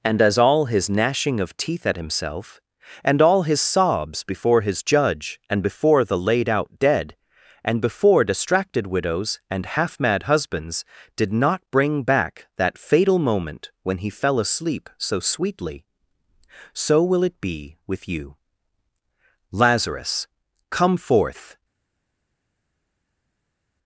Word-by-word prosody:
And 110 0 +2
as 105 0 +5
all 145 +6 +5
his 105 -6 0
gnashing 120 +5 0
of 90 -4 -5
teeth 170 +2 -5
at - - 0
himself, 80 -2 -6 0.4
and 140 +2 +3
all 180 +4 +6
his 155 -3 +1
sobs 160 - +1
before 115 +5 +2
his 100 -4 -3
judge 135 - +1
and 105 -1 0
before 135 +8 +3
the - - -2
laid 115 +6 +1
out 105 -5 -2
dead, - - +1 0.5
and 115 +1 -1
before 190 - +4
distracted 190 - -1
widows 95 +2 -3
and 95 +7 -6
half 160 +2 -1
mad 110 -8 +1
husbands 85 - -1 0.3
did 100 - -1
not 145 +11 +1
bring 140 +1 +1
back 135 +2 0
that - - -1
fatal 185 +4 +3
moment 100 - -3
when 95 0 -3
he 105 +3 -6
fell 135 +5 -1
asleep 105 -3 -2
so - - -2
sweetly, 185 - -3 0.9
so 155 +2 +3
will 180 0 +2
it 180 -1 -3
be 80 -5 -8
with 95 -1 -8
you. 75 -5 -8 1.1
Lazarus! 120 -1 +1 0.4
come 180 +1 +2
forth! 435 - -1
120 Hz, 130 wpm, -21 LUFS, 95-155 Hz, 1.1 s, all